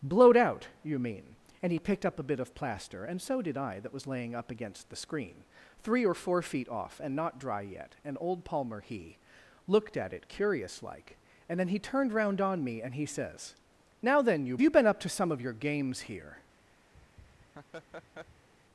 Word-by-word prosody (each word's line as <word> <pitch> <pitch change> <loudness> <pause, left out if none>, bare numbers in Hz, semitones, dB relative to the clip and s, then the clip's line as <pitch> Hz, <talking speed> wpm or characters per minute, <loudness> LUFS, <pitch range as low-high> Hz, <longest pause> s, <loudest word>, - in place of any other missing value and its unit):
Blowed 240 - +10
out, 240 -1 +5
you 155 -2 -3
mean,' 115 -3 -6 0.3
and 180 - 0
he 165 - +2
picked 195 +3 0
up 175 - -4
a 155 - -7
bit 145 -3 0
of 130 - -7
plaster, - - -7
and 180 +1 -6
so 260 +8 -1
did 250 - -3
I, 135 -9 -5
that - - -12
was 135 +1 -10
laying 125 -3 -5
up 120 -1 -8
against 115 -6 -11
the - - -16
screen, - - -8 0.3
three 240 +3 +2
or 185 -5 +4
four 180 0 0
feet 130 -6 -4
off, - - -7
and 140 -3 -5
not 160 -4 -3
dry 115 -7 -4
yet; 100 -1 -14
and 145 -2 -7
old 175 0 -3
Palmer 130 - -4
he 95 -7 -13 0.5
looked 215 +3 +3
at - - -5
it - - -14
curious 205 0 -2
like, - - -15 0.3
and 170 +2 -1
then 185 - +1
he 205 +3 0
turned 265 +3 0
round 205 -3 +2
on 190 -6 +1
me 115 -3 -5
and 125 +2 -8
he 150 +2 -3
says, 145 - -7 0.4
'Now 275 +5 +6
then, 180 - +3
you 125 - -3
you 315 +2 +7
been 290 -9 +9
up 205 0 +4
to 190 -3 -5
some 180 +1 0
of 145 -5 -2
your 130 0 -5
games 135 +2 -3
here?' - - -13
160 Hz, 200 wpm, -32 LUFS, 130-200 Hz, 0.5 s, Blowed